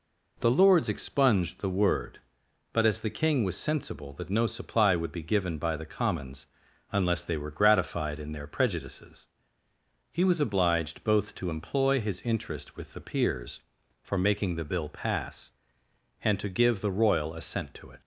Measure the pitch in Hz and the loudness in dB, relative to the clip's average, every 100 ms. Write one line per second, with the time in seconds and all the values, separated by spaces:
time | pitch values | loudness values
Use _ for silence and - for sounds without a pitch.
0 | _ _ _ _ 117 135 196 180 113 101 | _ _ _ _ 2 6 6 6 2 -4
1 | - - 135 101 87 - 98 92 101 71 | -4 2 4 4 0 -2 -4 2 2 2
2 | 60 - _ _ _ _ _ 113 110 104 | -4 -16 _ _ _ _ _ 0 0 0
3 | 107 - 160 143 98 - - 156 - 78 | -6 -2 0 2 0 -2 -2 -2 -4 -8
4 | 71 73 78 104 117 - 90 113 104 87 | -8 -8 -2 0 0 -2 -2 2 4 2
5 | 82 85 80 104 92 80 82 78 78 - | 0 -6 0 0 0 -2 -2 -4 -6 -2
6 | 113 82 67 67 - _ _ _ _ 104 | -2 0 -6 -12 -16 _ _ _ _ -2
7 | 90 87 - 80 73 73 104 104 87 85 | 0 0 -2 -4 -4 2 4 4 2 -4
8 | 76 73 73 76 73 - 127 87 67 - | -4 -4 -6 -8 -10 -2 -2 -2 -8 -14
9 | - - - _ _ _ _ _ _ _ | -16 -18 -20 _ _ _ _ _ _ _
10 | _ - 185 151 127 98 87 85 80 - | _ 0 2 2 2 4 4 4 0 -4
11 | - 107 92 - 90 80 - 139 135 135 | 2 2 2 -6 -4 -4 -2 0 2 2
12 | 104 92 117 113 - 73 - - 85 87 | 0 -4 -2 -2 -2 -8 -8 -10 -10 -10
13 | - 139 110 65 60 - _ _ _ _ | -6 0 0 0 -8 -14 _ _ _ _
14 | - 95 95 101 95 82 76 90 76 - | -4 0 2 2 0 -2 -2 -2 -2 -4
15 | 113 92 - - - _ _ _ _ _ | -2 -2 -4 -12 -16 _ _ _ _ _
16 | _ _ 113 101 101 95 120 107 104 95 | _ _ 0 0 -2 2 2 2 -2 2
17 | 113 85 78 82 - 101 73 - 78 - | 2 2 0 -6 -4 -6 -6 -12 -16 -18